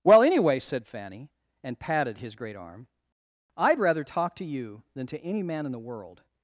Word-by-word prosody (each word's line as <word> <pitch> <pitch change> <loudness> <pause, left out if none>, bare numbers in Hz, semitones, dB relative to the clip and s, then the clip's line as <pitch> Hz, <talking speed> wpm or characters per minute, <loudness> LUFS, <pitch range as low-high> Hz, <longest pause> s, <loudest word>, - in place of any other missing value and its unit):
"Well, 220 +2 +11
anyway," 310 - +5
said 130 -3 -5
Fanny, 100 +8 -14 0.3
and 125 -3 -9
patted 150 -9 -2
his 120 -3 -12
great 110 -1 -11
arm, 100 +6 -17 0.7
"I'd - - +4
rather 160 -3 +2
talk 170 +4 -2
to 185 - -10
you 120 -8 -9
than 130 -2 -8
to 155 +3 -9
any 195 +4 -4
man 155 -3 -5
in 130 - -6
the 115 -1 -12
world." 120 -3 -14
130 Hz, 195 wpm, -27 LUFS, 115-160 Hz, 0.7 s, Well